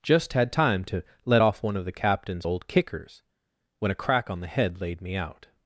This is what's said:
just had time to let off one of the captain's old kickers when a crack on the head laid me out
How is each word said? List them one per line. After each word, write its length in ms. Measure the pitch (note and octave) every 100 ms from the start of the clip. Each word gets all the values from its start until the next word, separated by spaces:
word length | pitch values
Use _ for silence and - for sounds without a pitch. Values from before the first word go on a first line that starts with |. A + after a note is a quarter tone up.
just 300 | - D#3+ -
had 180 | B2+ A#2+
time 320 | - D3+ F#2+
to 180 | F#2 F2+ - _
let 180 | - A#2
off 200 | A2 -
one 140 | A2
of 100 | G2
the 80 | F2+
captain's 540 | - G#2 G2 - F2+
old 240 | E2+ F2+ -
kickers 540 | F3+ - D#2+ - - _ _ _ _ _ _
when 120 | G#2
a 40 |
crack 360 | F#2+ - B2+ -
on 100 | F2+
the 60 | F2
head 340 | - G2+ F2
laid 180 | F2 E2+
me 160 | F2+
out 340 | F#2+ E2 - - _